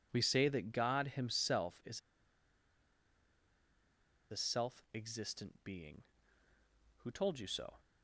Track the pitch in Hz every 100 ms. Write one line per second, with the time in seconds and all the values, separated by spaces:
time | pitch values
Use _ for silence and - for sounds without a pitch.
0 | _ 123 117 131 143 139 95 120 117 139
1 | 139 135 123 - - 120 87 - - 110
2 | _ _ _ _ _ _ _ _ _ _
3 | _ _ _ _ _ _ _ _ _ _
4 | _ _ _ 104 - 120 120 - _ 113
5 | 110 113 104 - 104 - - 95 78 73
6 | - _ _ _ _ _ _ _ - _
7 | 123 - 196 139 95 - - - _ _